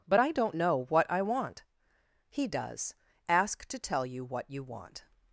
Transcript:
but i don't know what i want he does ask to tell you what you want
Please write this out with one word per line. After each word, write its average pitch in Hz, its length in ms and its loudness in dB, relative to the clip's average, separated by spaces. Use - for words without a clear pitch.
but 196 140 6
i 269 120 4
don't 226 260 0
know 160 300 2
what 156 260 4
i 185 120 0
want 208 420 -4
he 277 180 -2
does 117 460 -6
ask 180 380 2
to 262 120 -10
tell 135 300 -2
you 127 160 -8
what 123 260 -6
you 139 140 -8
want 117 400 -14